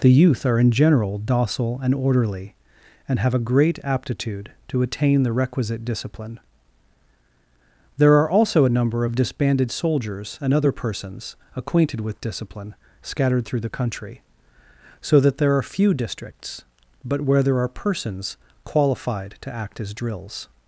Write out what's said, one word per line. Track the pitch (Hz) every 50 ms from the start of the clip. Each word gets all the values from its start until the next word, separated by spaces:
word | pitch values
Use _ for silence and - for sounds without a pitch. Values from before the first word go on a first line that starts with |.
The | - 127
youth | 127 135 175 180 127 - -
are | 131 117 117
in | 123 123
general | 113 117 151 160 156 123 107 98 101 104
docile | 104 107 127 123 120 113 - - 120 113 120 131 135
and | 127 135
orderly, | 131 131 135 127 127 117 107 98 92 95 98 _ _ _ _ _ _ _ - _ _ _
and | - 131 104
have | 110 131 117
a | 123 117
great | 110 127 135 151 165 156 - -
aptitude | 139 135 131 - - 117 - - 117 101 98 104 - - _ _ -
to | - 127
attain | 127 127 - - 151 143 143 139
the | 131 120
requisite | 113 123 131 - - 135 117 104 117 113 117
discipline; | 117 113 - - 107 - - 107 113 113 - _ _ _ _ _ _ _ _ _ _ _ _ _ _ _ _ _ _ _ _ _ _ _ _ _ _ _ _ _ _ _ -
there | 147 147 147
are | 147 151
also | - 170 208 226 - - 165 135
a | 127 120
number | 123 120 117 113 120 120
of | 117 117
disbanded | 123 123 - - - 143 139 139 131 131 117
soldiers | - - - 165 160 143 107 107 101 98 107 - - -
and | 143 131 135
other | 151 139 143
persons | - - - 113 101 - - 95 98 104 - - - _ _ _ -
acquainted | 127 - - - 170 165 151 - 110
with | 107 110 104 _
discipline, | - 147 - - 110 - - 107 101 107 - _ _ _ _ _
scattered | - - - - 135 127 127 127 113
through | - - 120
the | 104 113
country; | - - 123 117 - - - 101 113 - _ _ _ _ _ _ _ _ _ _ _ _ _ - - _
so | - - 156 143
that | 131 139 131
there | - 151 143 139
are | 139
few | - - - - 202 208
districts, | 175 123 120 - - - - - - _ - - - - _ _ _ _ _ _ _ _ -
but | 123 143 143
where | 151 135 139 139
there | 131 139 131 127
are | 123 123
persons | _ - - 208 180 - - 110 95 95 95 - - _ _ _ _ _
qualified | _ - - 151 143 139 127 - - 127 110 98 98 101 - _
to | - 135
act | 127 117 107 98 _ -
as | 107 98
drills. | 107 - 120 117 107 87 90 117 - - - _ _ _ _